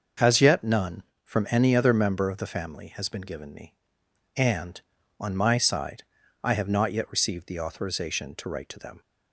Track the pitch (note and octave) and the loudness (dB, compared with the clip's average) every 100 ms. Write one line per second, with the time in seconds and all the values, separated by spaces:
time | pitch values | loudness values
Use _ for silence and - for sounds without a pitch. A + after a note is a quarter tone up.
0 | _ - A#2+ A#2+ C#3 E3 A2+ A2 F2+ F2+ | _ 4 4 8 6 6 2 0 0 -8
1 | - _ _ A2+ G#2 A#2 B2+ B2 B2+ A2+ | -16 _ _ -2 2 2 4 4 4 4
2 | G2+ F#2 F#2+ F#2+ G2 F#2+ E2 D#2 F2+ - | 2 0 -2 -2 -6 -6 -8 -12 -16 -10
3 | G2+ G2+ F2+ D#2+ D2 D2 - _ _ _ | -8 -8 -10 -12 -12 -16 -18 _ _ _
4 | _ _ _ - B2+ F#2 F2 - _ _ | _ _ _ 0 0 0 -6 -14 _ _
5 | _ _ G#2 F#2+ G#2+ A#2+ - E2 C#2+ - | _ _ -6 2 4 4 2 -2 -6 -12
6 | - _ _ _ B2 G#2 G2 G2+ G#2+ G#2+ | -20 _ _ _ -2 -2 0 0 0 -2
7 | - - - F2 - F2 E2 - G2 - | -4 -4 -4 -6 -8 -8 -8 -6 -6 -6
8 | E2 - C#2 D2+ F#2+ D2 C#2 - - E2 | -6 -6 -8 -12 -8 -8 -10 -16 -16 -18
9 | _ _ _ | _ _ _